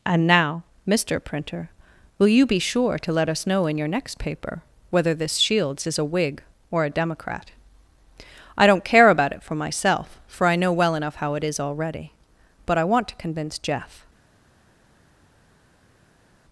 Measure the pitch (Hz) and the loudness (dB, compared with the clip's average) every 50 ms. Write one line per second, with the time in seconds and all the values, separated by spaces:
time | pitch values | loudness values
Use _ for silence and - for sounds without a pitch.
0 | _ 190 180 165 165 170 175 175 165 147 160 170 - _ _ _ _ 190 202 233 | _ 0 2 2 4 4 4 4 4 0 -4 -8 -12 _ _ _ _ 0 0 0
1 | - - 165 170 _ - - 147 147 - - 170 165 - _ _ - _ _ _ | 0 -4 -6 -6 _ -8 -10 -10 -8 -8 -10 -10 -12 -14 _ _ -20 _ _ _
2 | - _ _ _ 196 208 220 247 269 240 208 180 - - - 240 254 220 - - | -20 _ _ _ 2 4 6 4 4 4 2 -2 -2 -2 -2 0 0 0 -2 -4
3 | - - 160 165 160 160 160 - - 190 190 196 180 156 151 151 151 151 175 240 | -4 -2 -2 0 0 -2 -4 -4 -4 -2 0 0 0 0 -2 -2 -4 -4 -4 -6
4 | - - - - - 156 151 - - - - 165 - _ _ _ _ _ - 180 | -8 -10 -12 -8 -8 -8 -8 -8 -10 -10 -10 -12 -16 _ _ _ _ _ 0 0
5 | 160 165 160 160 160 151 - - - - 214 214 175 135 139 - - 165 156 - | 2 2 -2 -2 -4 -6 -2 -2 0 0 0 0 0 -2 -4 -6 -6 -6 -4 -4
6 | 151 147 165 185 170 143 139 - - - _ _ _ _ - 170 156 147 143 165 | -4 -2 0 -2 -2 -2 -4 -10 -18 -20 _ _ _ _ -2 -2 -2 0 -2 -2
7 | 165 165 160 - - - - - - - - - _ - _ _ _ _ _ _ | -2 -4 -6 -8 -8 -10 -10 -10 -12 -18 -20 -20 _ -20 _ _ _ _ _ _
8 | _ _ _ - - - - - - - - - 202 202 202 175 - - - 226 | _ _ _ -20 -20 -20 -20 -20 -20 -12 2 4 6 6 6 4 2 4 6 8
9 | 233 214 185 151 143 139 - - - - 160 151 151 151 147 - - 196 170 - | 8 8 8 4 0 -2 -4 -8 -10 -8 -6 -6 -6 -6 -6 -2 0 0 0 0
10 | - - - - - _ - - 185 175 170 175 185 185 175 170 175 170 160 151 | -4 -12 -18 -20 -20 _ -4 0 2 2 2 2 2 0 2 2 2 2 0 -2
11 | 151 151 - - 156 147 147 151 151 151 147 - 143 143 147 151 160 165 151 - | -4 -6 -6 -6 -4 -4 -4 -4 -4 -6 -4 -4 -6 -6 -4 -6 -6 -6 -6 -10
12 | - 156 _ _ _ _ _ _ _ _ _ _ - - 175 165 160 180 226 247 | -14 -16 _ _ _ _ _ _ _ _ _ _ -4 -2 0 0 2 2 0 0
13 | 226 - - - - 170 160 160 151 151 - - - - 143 127 - - - - | 0 -4 -14 -10 -8 -8 -6 -6 -8 -8 -10 -8 -6 -4 -4 -4 -6 -12 -20 -20
14 | - _ _ _ _ _ _ _ _ _ _ _ _ _ _ _ _ _ _ _ | -20 _ _ _ _ _ _ _ _ _ _ _ _ _ _ _ _ _ _ _
15 | _ _ _ _ _ _ _ _ _ _ _ _ _ _ _ _ _ _ _ _ | _ _ _ _ _ _ _ _ _ _ _ _ _ _ _ _ _ _ _ _
16 | _ _ _ _ _ _ _ _ _ _ | _ _ _ _ _ _ _ _ _ _